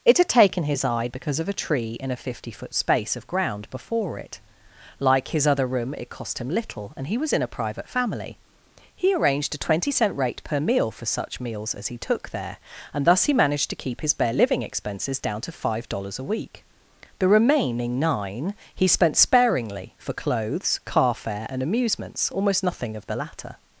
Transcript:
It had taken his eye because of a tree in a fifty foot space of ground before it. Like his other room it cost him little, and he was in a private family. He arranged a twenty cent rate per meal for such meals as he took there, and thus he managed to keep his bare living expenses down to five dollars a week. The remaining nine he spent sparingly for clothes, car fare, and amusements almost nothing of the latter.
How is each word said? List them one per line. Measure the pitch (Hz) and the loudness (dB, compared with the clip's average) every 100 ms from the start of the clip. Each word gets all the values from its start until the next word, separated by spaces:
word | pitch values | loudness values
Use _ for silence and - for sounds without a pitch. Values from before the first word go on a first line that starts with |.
It | - 247 | 6 6
had | 359 | 6
taken | 247 202 - | 6 6 4
his | 147 156 | -2 0
eye | 127 117 120 | 0 0 -2
because | 135 - 139 | -4 -4 -2
of | 170 | -4
a | |
tree | 196 - 139 113 117 | -6 -2 -2 -2 -6
in | 131 | -6
a | |
fifty | 123 - 120 - | -4 -6 -8 -10
foot | - 127 | -10 -6
space | - - 139 - | -4 2 0 0
of | 120 - | -6 -4
ground | 185 160 104 104 | -2 -2 -4 -8
before | 127 - 226 190 101 | -10 -4 -2 -2 -6
it. | - - - _ - - - - | -10 -16 -18 _ -20 -20 -20 0
Like | 135 131 - | 2 2 2
his | 156 | 0
other | 139 139 127 | 2 2 0
room | 127 120 | 0 -2
it | 147 - | -6 -10
cost | - - - | -10 -8 -6
him | 135 | -2
little, | 190 220 - 104 - | -2 -4 -10 -10 -8
and | 139 | -4
he | 233 | -2
was | 302 | 0
in | 170 | 0
a | - - | -2 -4
private | 110 107 - | -4 -4 -6
family. | 254 247 123 95 - _ _ _ - - | -4 -2 -4 -8 -12 _ _ _ -20 -20
He | - 381 | 0 0
arranged | 370 160 139 147 | 4 2 2 -2
a | - | -6
twenty | - 165 - | 0 0 2
cent | - 208 | 2 0
rate | 135 127 - | 2 -2 -2
per | - 143 | -4 -2
meal | 160 247 113 | 2 2 0
for | - | -2
such | 113 - 101 - | -4 -4 -6 -6
meals | 123 107 107 | -6 -6 -6
as | - - | -6 -6
he | 120 | -8
took | - 233 - | -2 -2 -2
there, | 104 95 - - - - | -6 -6 -10 -16 -18 -8
and | 143 | 2
thus | 139 185 | 4 6
he | - | 6
managed | 269 147 147 - | 4 4 2 -2
to | - | -4
keep | 131 120 | -6 -4
his | 101 | -4
bare | - 120 | 0 0
living | 123 247 247 | 4 2 2
expenses | 113 - 107 101 - 135 | -2 -6 -6 -6 -2 -2
down | 120 107 | -2 -4
to | - | -8
five | - 123 110 - | -4 -2 -2 -4
dollars | 101 98 98 | -6 -4 -6
a | |
week. | 135 220 - - _ _ _ _ - _ | -4 -6 -6 -14 _ _ _ _ -20 _
The | 185 | 6
remaining | 214 233 294 196 165 240 247 | 6 6 4 2 0 -2 0
nine | 160 120 98 104 170 - - | 2 0 -2 -4 -6 -6 -16
he | - 185 | 0 2
spent | - 170 135 | 4 4 6
sparingly | - 247 247 151 113 98 98 _ | 6 6 4 2 -2 -8 -10 _
for | - | -8
clothes, | - 151 120 110 151 - - | -4 -2 0 0 -2 -2 -4
car | - 156 127 | 0 2 2
fare, | 117 - 104 110 | 0 -4 -4 -4
and | 131 | -4
amusements | 135 233 233 - 95 - - | 0 0 0 -2 -6 -4 -4
almost | - 202 190 | 0 0 2
nothing | 185 - 113 | 0 -2 -6
of | 110 | -6
the | - | -6
latter. | 110 151 - - - _ _ | -6 -6 -10 -14 -14 _ _